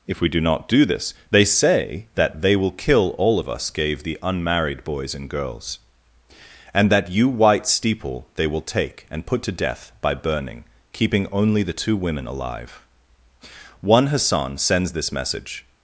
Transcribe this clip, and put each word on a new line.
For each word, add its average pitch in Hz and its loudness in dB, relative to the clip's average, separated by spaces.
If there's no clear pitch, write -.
If 92 -4
we 85 4
do 80 2
not 80 0
do 135 4
this 73 -4
they 104 6
say 98 0
that 78 0
they 98 4
will 95 2
kill 107 2
all 101 2
of 78 -4
us 58 -6
gave 76 -4
the 80 -6
unmarried 85 -2
boys 69 -6
and 69 -10
girls, 64 -8
and 101 6
that 98 2
you 110 4
white 107 4
steeple 71 -4
they 80 0
will 76 -2
take - -4
and 80 -8
put 120 -2
to 104 -4
death 80 -6
by 73 0
burning, 67 -4
keeping 104 0
only 107 2
the 87 -2
two 110 -2
women 80 -4
alive. 62 -10
One 117 4
Hassan 76 -2
sends 90 0
this 78 -6
message." - -8